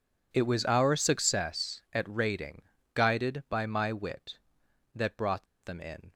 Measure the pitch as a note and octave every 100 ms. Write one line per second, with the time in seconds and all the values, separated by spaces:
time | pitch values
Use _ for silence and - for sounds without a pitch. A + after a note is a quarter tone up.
0 | _ _ _ B2+ A#2+ A#2 - A#2+ C3+ D3
1 | - D3 - G2 D#2+ - - - _ A2+
2 | G2+ G#2 A2 G2+ C#2+ D2+ _ _ _ -
3 | A2+ A2+ B2 C#3 - A2 A2 G#2+ G#2+ A2
4 | G2 - - - _ _ _ _ _ A2
5 | A2 - G#2+ F#2+ _ _ - F2 E2 D#2+
6 | F2+